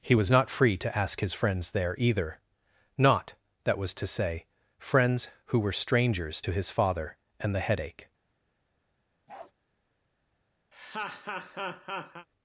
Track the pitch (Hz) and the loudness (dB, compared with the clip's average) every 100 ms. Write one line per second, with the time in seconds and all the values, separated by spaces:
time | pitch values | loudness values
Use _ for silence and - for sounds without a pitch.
0 | - 120 95 127 - - 123 92 120 107 | 4 4 6 4 4 2 2 4 -2 -2
1 | 98 - 98 - 110 92 87 104 90 90 | -2 -2 -2 0 0 0 -2 0 -2 0
2 | 120 101 78 - _ _ _ _ _ - | 0 0 -4 -8 _ _ _ _ _ 2
3 | 139 104 - - _ _ - 98 98 - | 4 4 -2 -20 _ _ -2 0 -2 -2
4 | 98 - 92 82 - _ _ _ - 135 | -2 0 -2 -4 -12 _ _ _ 0 2
5 | 123 123 - _ - 120 104 - - 120 | 4 0 -4 _ -2 0 0 -4 0 2
6 | 123 92 80 - - 92 92 - 98 85 | 2 0 -4 -6 -4 -2 -2 0 0 0
7 | 76 - _ _ 107 95 - 98 71 - | -6 -12 _ _ -4 -2 0 -2 -4 -12
8 | - _ _ _ _ _ _ _ _ _ | -20 _ _ _ _ _ _ _ _ _
9 | _ _ _ - - _ _ _ _ _ | _ _ _ -20 -20 _ _ _ _ _
10 | _ _ _ _ _ _ _ - - 220 | _ _ _ _ _ _ _ -20 -14 -10
11 | 196 - - 190 - - 190 175 - 196 | -10 -10 -10 -10 -10 -8 -8 -8 -10 -10
12 | - 170 175 _ | -10 -18 -20 _